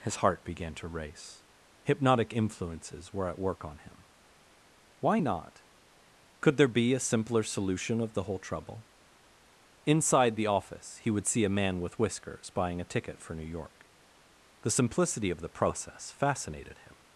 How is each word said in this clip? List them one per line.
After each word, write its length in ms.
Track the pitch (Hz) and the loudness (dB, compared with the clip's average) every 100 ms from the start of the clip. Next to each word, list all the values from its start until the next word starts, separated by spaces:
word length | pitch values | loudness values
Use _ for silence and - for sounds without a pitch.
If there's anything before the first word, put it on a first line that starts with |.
His 160 | 110 - | -6 2
heart 260 | 104 85 | 2 2
began 300 | - 82 82 | -8 -8 -8
to 120 | 76 87 | -8 -8
race. 580 | 82 76 76 - - - - _ - | -8 -8 -12 -18 -20 -20 -20 _ -8
Hypnotic 500 | - 143 131 127 107 | 0 2 4 4 2
influences 800 | 120 107 - 87 80 - - 82 | 0 0 -2 -8 -8 -12 -14 -10
were 140 | 98 92 | -4 -4
at 120 | 87 | -2
work 260 | 95 85 | -4 -2
on 140 | 78 73 | -10 -14
him. 260 | - - - - - - - - - - - - | -20 -20 -20 -20 -20 -20 -20 -20 -20 -20 -20 0
Why 180 | 147 220 | 2 4
not? 460 | 143 87 76 - - - - - - - - _ | 2 -2 -6 -20 -20 -20 -20 -20 -20 -20 -20 _
Could 180 | 156 139 | 2 6
there 100 | 139 | 6
be 260 | 113 120 | 6 4
a 60 | 131 | 2
simpler 420 | - 117 113 117 | 2 0 2 2
solution 580 | 104 - 95 92 - 113 | 2 -2 0 -2 0 -2
of 140 | 113 | 0
the 100 | 101 | -2
whole 160 | 95 92 | -4 -6
trouble? 500 | - 80 - 110 - - - - - - - - _ _ - | -6 -8 -8 -16 -18 -20 -20 -20 -20 -20 -20 -20 _ _ 2
Inside 480 | 160 - 147 123 | 2 4 6 4
the 120 | 110 104 | 2 0
office 520 | 98 - 82 - - | 0 -2 -16 -16 -6
he 120 | 117 | 0
would 140 | 104 | 0
see 200 | - 123 | 2 2
a 120 | 101 101 | 2 2
man 240 | 98 90 | 2 0
with 160 | 87 - | -4 0
whiskers 540 | 104 - - 78 - | 0 0 -12 -14 -8
buying 280 | - 90 87 | -2 -2 -2
a 60 | |
ticket 340 | 85 120 - 73 | -4 -4 -4 -14
for 140 | - | -10
New 120 | 80 | -10
York. 440 | 80 85 76 - - - - - - - - - | -8 -10 -10 -16 -20 -20 -20 -20 -20 -20 -20 -6
The 100 | 117 | -2
simplicity 600 | - 120 - 175 - 101 | 2 2 2 0 0 -2
of 100 | 82 | -2
the 160 | 85 - | -8 0
process 540 | 95 - - - - | 0 0 -12 -14 -16
fascinated 680 | - 139 139 - 73 - - | 0 0 0 -6 -10 -14 -20
him. 180 | - - - | -20 -20 -20